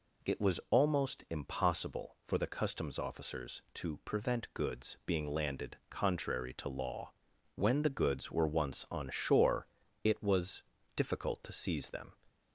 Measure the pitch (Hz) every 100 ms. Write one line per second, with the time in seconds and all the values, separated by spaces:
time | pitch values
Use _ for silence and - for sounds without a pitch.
0 | _ _ - 98 101 85 - 120 151 147
1 | 135 - - 80 71 - 90 85 - -
2 | 52 _ - 85 - - 107 - 76 69
3 | 69 - - 65 60 - _ - 85 73
4 | - 104 120 123 - - 71 65 - -
5 | - 80 73 76 73 67 65 - _ -
6 | 101 90 - 64 64 - 71 67 64 58
7 | 57 _ _ _ _ - 104 139 147 135
8 | 73 67 - - 78 78 71 - - 80
9 | 67 - - 135 73 55 - _ _ _
10 | 110 104 101 95 87 - _ _ _ -
11 | 135 - 73 58 - - - 78 - -
12 | - - _ _ _